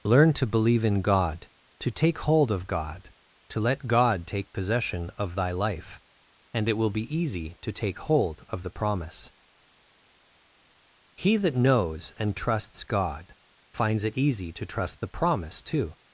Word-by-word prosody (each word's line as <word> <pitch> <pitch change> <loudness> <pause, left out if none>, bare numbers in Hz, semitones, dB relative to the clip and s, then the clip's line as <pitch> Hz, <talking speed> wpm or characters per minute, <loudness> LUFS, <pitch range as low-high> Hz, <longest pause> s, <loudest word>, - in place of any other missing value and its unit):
Learn 145 +9 +8
to 135 -3 0
believe 115 +1 +3
in 100 -3 +2
God, 90 -4 +1 0.3
to 125 - -2
take 160 +7 +2
hold 150 -3 +4
of 95 -4 -2
God, 80 +1 -6 0.4
to - - -3
let 130 +5 0
God 120 -6 +4
take 100 +1 -5
possession 95 -4 -2
of 95 -4 -4
thy 90 -2 -1
life, 95 0 -4 0.5
and 110 -2 0
it 110 -2 +2
will 110 0 +2
be 110 +8 -4
easy 90 - -3
to - - -5
take - - -3
hold - - +1
of 90 - -7
the 90 - -5
promise. 90 -4 -4 1.8
He 205 +4 +4
that 180 -10 +1
knows 120 -11 +2
and 105 -2 -1
trusts 110 +3 0
God 90 -5 -3 0.4
finds 110 0 +1
it 110 - -2
easy 120 - 0
to - - -7
trust - - -3
the - - -4
promise, 80 -1 0
too. - - -2
110 Hz, 160 wpm, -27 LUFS, 90-120 Hz, 1.8 s, Learn